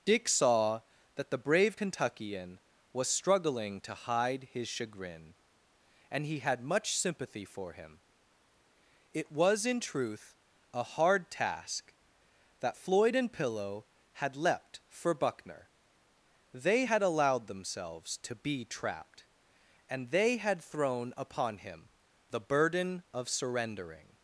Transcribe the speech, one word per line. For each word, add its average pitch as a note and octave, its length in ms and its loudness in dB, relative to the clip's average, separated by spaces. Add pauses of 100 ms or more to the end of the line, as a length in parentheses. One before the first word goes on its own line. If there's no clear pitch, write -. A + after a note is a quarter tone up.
Dick A3+ 220 4
saw A2+ 540 4 (340)
that C#3 140 -4
the C#3 80 0
brave F3 400 4
Kentuckian G#2 840 -4 (340)
was B2+ 160 0
struggling B2+ 720 0
to - 140 -10
hide B2 540 -2
his A#2+ 180 -6
chagrin, F2+ 680 -10 (800)
and C#3+ 140 -4
he D3+ 140 -4
had B2+ 240 0
much E3+ 320 -2
sympathy C3 500 -4
for F2+ 280 -10
him. D#2+ 280 -18 (1080)
It D#3 200 -6
was F#3+ 340 4
in B3 140 2
truth A#2+ 560 -4 (380)
a A#2+ 100 -4
hard F3 480 2
task - 640 -4 (640)
that A#2+ 180 -2
Floyd G#3 380 4
and B3+ 180 0
Pillow G#2+ 540 -4 (260)
had C3+ 220 -4
leapt D3+ 520 0
for - 260 -2
Buckner. A#2 560 -4 (840)
They F#3+ 320 2
had A3 200 2
allowed C#3+ 440 4
themselves F#2 720 -8
to - 160 -10
be C3+ 300 -4
trapped - 640 -8 (640)
and C3 200 -6
they G#3+ 300 2
had G3+ 240 -2
thrown B2+ 520 -2
upon A#2+ 440 -2
him E2+ 320 -16 (400)
the A#2+ 100 -2
burden F3 640 2 (100)
of B2 160 -4
surrendering. G#2 840 -4 (120)